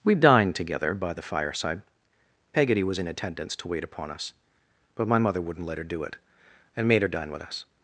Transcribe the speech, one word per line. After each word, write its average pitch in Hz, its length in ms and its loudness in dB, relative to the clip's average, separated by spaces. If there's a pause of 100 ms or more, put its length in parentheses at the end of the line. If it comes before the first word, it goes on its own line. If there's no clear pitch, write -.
We 208 120 4
dined 127 400 6
together 82 380 -2
by 92 200 -4
the 85 80 -8
fireside. 80 600 -4 (720)
Peggotty 120 300 4
was 95 140 -2
in 90 100 -4
attendance 80 500 -8
to - 100 -12
wait 85 160 -4
upon 76 260 -10
us, - 220 -12 (640)
but 110 120 -2
my 117 100 6
mother 98 240 2
wouldn't 85 260 -6
let 80 100 -6
her 82 60 -10
do 82 200 -6
it, - 120 -10 (600)
and 113 120 0
made 110 140 4
her 98 60 2
dine 78 240 -4
with 76 100 -10
us. - 240 -14 (180)